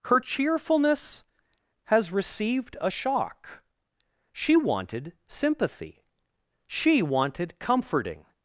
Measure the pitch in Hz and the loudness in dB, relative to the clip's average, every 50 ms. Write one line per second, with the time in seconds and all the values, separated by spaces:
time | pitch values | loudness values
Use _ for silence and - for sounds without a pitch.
0 | - - 247 254 - - - - 269 302 330 311 - - 320 302 285 294 302 - | 2 4 2 2 2 -2 -4 -2 0 0 0 -2 0 0 2 2 4 2 2 0
1 | - - - - _ _ _ _ _ _ _ _ _ _ _ _ _ - 214 226 | -2 -8 -8 -10 _ _ _ _ _ _ _ _ _ _ _ _ _ 2 2 2
2 | 208 165 180 196 190 - - - 214 220 247 262 233 - - - - 190 - - | 2 0 -4 -4 -4 -4 -6 -4 -2 -2 -2 -4 -4 -8 -10 -4 -4 -4 -4 -2
3 | - 262 277 240 - - - _ - - - - _ _ _ _ _ _ _ _ | -4 -2 -2 -2 -2 -4 -8 _ -20 -20 -20 -20 _ _ _ _ _ _ _ _
4 | _ _ _ _ _ _ _ - - - 311 330 302 175 110 95 95 - - 117 | _ _ _ _ _ _ _ -6 2 4 4 4 4 2 0 -2 -2 -6 -8 -8
5 | 139 170 _ _ _ - - - - 302 302 - 202 - - - 82 80 - _ | -8 -10 _ _ _ -14 -6 -2 0 0 2 0 -2 -2 -2 -8 -14 -14 -14 _
6 | _ _ _ _ _ _ _ _ _ _ _ _ _ _ - - - 311 320 254 | _ _ _ _ _ _ _ _ _ _ _ _ _ _ -6 0 2 4 4 4
7 | 180 147 135 131 135 139 - - 175 165 - _ - - 247 254 240 - - 139 | 2 2 2 2 0 0 -2 -6 -8 -8 -8 _ -2 0 0 0 0 0 -2 -2
8 | 107 90 78 76 - _ _ _ | -2 -2 -8 -10 -16 _ _ _